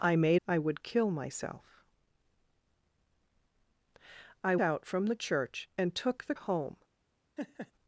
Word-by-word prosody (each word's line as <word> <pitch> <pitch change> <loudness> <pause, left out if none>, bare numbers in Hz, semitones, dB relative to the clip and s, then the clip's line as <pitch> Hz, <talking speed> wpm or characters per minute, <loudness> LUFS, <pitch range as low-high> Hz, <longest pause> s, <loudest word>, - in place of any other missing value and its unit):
I 175 -1 +6
made 165 +2 +6
I 175 -4 +3
would 155 -1 -2
kill 230 -3 +2
myself. 150 -8 -7 2.6
I 185 -1 +4
out 160 -5 +1
from 185 +1 0
the 230 +2 +2
church 225 - -2
and 180 -2 0
took 255 -2 -1
the 295 - -2
home. 175 - -3
180 Hz, 115 wpm, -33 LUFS, 160-210 Hz, 2.6 s, I